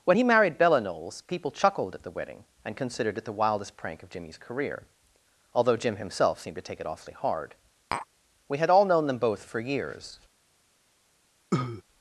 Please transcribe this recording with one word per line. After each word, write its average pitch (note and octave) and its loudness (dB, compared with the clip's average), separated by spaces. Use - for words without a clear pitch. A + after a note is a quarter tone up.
When F3+ 6
he A#3+ 4
married A3 4
Bella E3 6
Knowles, F2 -8
people F3 -6
chuckled C#3+ 0
at - -16
the F#2 -10
wedding, E2 -10
and G#2+ -8
considered A2+ -4
it - -10
the A2 -10
wildest G#2 0
prank E2 -10
of F2 -20
Jimmy's E2 -12
career, A#2+ -8
although A#2+ 4
Jim A2 -2
himself G2 -2
seemed E2+ -12
to F#2 -10
take - -12
it - -10
awfully D#2 -10
hard. E2 -6
We C#3 -4
had D#3+ 2
all G3 8
known E3 2
them C3 -2
both A2+ 0
for - -8
years. A2+ -8